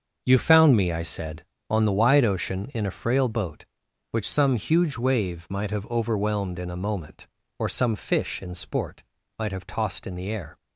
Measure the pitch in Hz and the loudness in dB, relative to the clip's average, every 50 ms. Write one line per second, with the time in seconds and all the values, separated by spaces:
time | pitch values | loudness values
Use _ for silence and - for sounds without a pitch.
0 | _ _ _ _ _ 127 127 123 - - 160 160 160 156 127 104 95 87 85 82 | _ _ _ _ _ 4 4 4 6 6 6 8 8 8 6 6 4 2 0 -2
1 | 85 - - - 80 78 80 78 - _ _ _ _ _ 107 110 110 107 98 98 | -2 -2 -2 -2 -4 -6 -8 -10 -14 _ _ _ _ _ 0 2 2 2 2 2
2 | 110 123 143 147 127 107 98 90 - - 95 95 101 131 - 113 104 98 - - | 4 4 4 4 4 2 0 -2 -4 -4 -4 -4 -6 -6 -4 -4 -4 -4 -4 -4
3 | - 117 123 135 135 117 107 117 95 82 76 - - _ _ _ _ _ _ _ | -2 0 0 2 0 0 0 -2 -2 -2 -6 -12 -20 _ _ _ _ _ _ _
4 | _ _ - 113 - - - - 143 139 131 110 - - 160 170 180 156 139 117 | _ _ -4 -2 -2 0 0 2 2 2 2 0 0 2 2 2 2 0 -2 -2
5 | 120 131 135 120 101 90 87 85 - _ 98 98 104 98 104 104 98 - 120 117 | 0 0 2 2 0 -2 -4 -8 -8 _ -4 -4 -2 -2 -4 -4 -4 -2 -2 -2
6 | 110 117 113 98 101 107 107 104 98 92 90 87 90 90 90 90 92 104 107 92 | 0 0 0 0 0 0 0 0 -2 -2 -4 -4 -4 -4 -4 -4 -2 -2 -2 -4
7 | 78 - - - - _ _ _ _ _ _ _ 113 110 - - 127 117 110 - | -6 -10 -14 -18 -20 _ _ _ _ _ _ _ -4 -4 0 0 0 0 0 -4
8 | - - 180 151 98 - - - - 90 92 - - - - 131 92 - - - | -2 0 0 0 0 -4 -8 -8 -8 -6 -6 -6 -6 -4 -4 -4 -4 -4 -10 -18
9 | _ _ _ _ _ _ _ - 110 101 95 92 - - - - 110 98 - - | _ _ _ _ _ _ _ -4 -4 -4 -4 -6 -8 -6 -2 -2 -2 -2 -2 -6
10 | - 104 90 90 92 98 110 101 82 78 - _ _ _ _ | -8 -6 -6 -4 -4 -4 -4 -4 -6 -10 -14 _ _ _ _